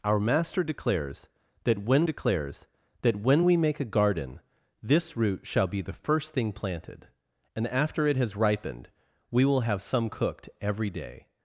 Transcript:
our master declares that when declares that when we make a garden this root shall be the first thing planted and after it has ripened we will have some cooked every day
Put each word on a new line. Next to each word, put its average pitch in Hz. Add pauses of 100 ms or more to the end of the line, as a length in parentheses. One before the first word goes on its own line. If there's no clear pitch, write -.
our 104
master 147
declares 92 (340)
that 104
when 139
declares 92 (340)
that 107
when 139
we 180
make 156
a 117
garden 90 (420)
this 139
root 107
shall 98
be 98
the 90
first -
thing 113
planted - (460)
and 113
after 151
it 143
has 113
ripened 101 (400)
we 127
will 139
have 113
some 117
cooked 92 (140)
every 104
day 69 (160)